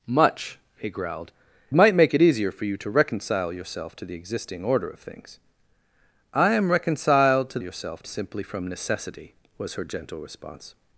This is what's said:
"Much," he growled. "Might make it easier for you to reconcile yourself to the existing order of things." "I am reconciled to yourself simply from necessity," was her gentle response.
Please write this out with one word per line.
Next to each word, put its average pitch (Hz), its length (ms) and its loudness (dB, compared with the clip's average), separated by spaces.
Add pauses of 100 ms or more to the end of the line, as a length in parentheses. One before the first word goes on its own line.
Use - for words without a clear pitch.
"Much," - 520 2 (180)
he 107 120 -8
growled. 85 420 -8 (420)
"Might 190 200 6
make 165 200 6
it 147 80 6
easier 113 300 4
for - 120 -8
you 101 140 -4
to - 120 -8
reconcile 104 640 0
yourself 87 440 -10
to - 100 -12
the 87 80 -10
existing 90 500 -8
order 107 240 0
of - 120 -14
things." - 400 -18 (920)
"I 190 200 4
am 202 160 2
reconciled 139 800 2
to 127 100 -6
yourself 90 440 -10
simply 101 380 -8
from 92 240 -6
necessity," - 680 -8 (240)
was 101 160 -8
her 95 100 -6
gentle 80 360 -10
response. 76 540 -14 (240)